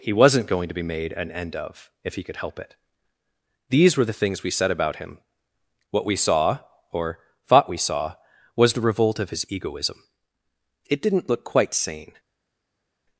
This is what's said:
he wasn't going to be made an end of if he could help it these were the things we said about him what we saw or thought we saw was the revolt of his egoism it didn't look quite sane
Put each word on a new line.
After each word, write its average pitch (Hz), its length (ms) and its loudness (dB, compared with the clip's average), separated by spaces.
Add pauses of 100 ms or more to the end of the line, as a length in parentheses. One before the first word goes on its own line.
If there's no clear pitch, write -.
he 107 120 -4
wasn't 123 360 6
going 90 180 0
to 85 60 -10
be 87 80 -4
made 80 320 -4
an 87 160 -6
end 82 260 -8
of - 360 -10 (120)
if - 120 -8
he 92 80 -8
could - 140 -12
help 82 200 -10
it - 180 -16 (920)
these 165 260 6
were 127 100 2
the 107 120 -6
things 98 240 -2
we 87 80 -6
said 92 220 0
about 80 240 -2
him 85 240 -16 (720)
what 101 160 -2
we 101 80 0
saw 90 440 2 (320)
or 82 280 -6 (280)
thought 131 220 6
we 90 80 -6
saw 76 380 -4 (400)
was 120 180 6
the 123 80 -2
revolt 110 380 0
of 101 100 -6
his - 180 -8
egoism 73 500 -8 (920)
it 143 140 -2
didn't 190 260 0
look 120 140 -2
quite - 320 0
sane 78 400 -8 (1040)